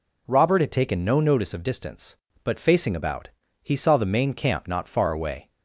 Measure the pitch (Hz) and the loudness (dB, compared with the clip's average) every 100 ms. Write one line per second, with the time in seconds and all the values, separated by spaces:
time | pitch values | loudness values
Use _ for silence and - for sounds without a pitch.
0 | _ _ - 131 160 190 143 - 127 90 | _ _ 0 2 4 2 2 0 0 0
1 | 90 139 151 139 95 90 87 127 76 95 | 2 2 4 2 0 -4 -4 -6 -8 -8
2 | - - _ _ - 117 - 175 - 85 | -10 -10 _ _ -6 -2 2 2 2 -2
3 | 76 67 - _ _ _ - 139 160 143 | -4 -8 -12 _ _ _ -4 0 2 2
4 | 98 107 139 127 135 90 - 87 - - | 2 0 -2 -2 -2 -2 -4 -6 -4 -2
5 | 90 78 78 67 _ _ | -2 -2 -6 -8 _ _